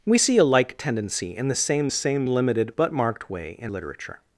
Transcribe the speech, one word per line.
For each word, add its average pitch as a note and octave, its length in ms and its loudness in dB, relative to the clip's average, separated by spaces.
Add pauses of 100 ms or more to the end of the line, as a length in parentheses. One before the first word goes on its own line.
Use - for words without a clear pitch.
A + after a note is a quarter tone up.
We A3+ 120 4
see B3 220 4
a E3+ 80 8
like C3 320 4
tendency G#2 580 -4
in C3 140 -2
the B2 60 0
same D3 340 0
same C#3 360 -2
limited B2 500 0
but D#3+ 160 0
marked A#2 380 -2
way E2+ 280 -8
in A2+ 140 -10
literature. D#2 500 -10 (180)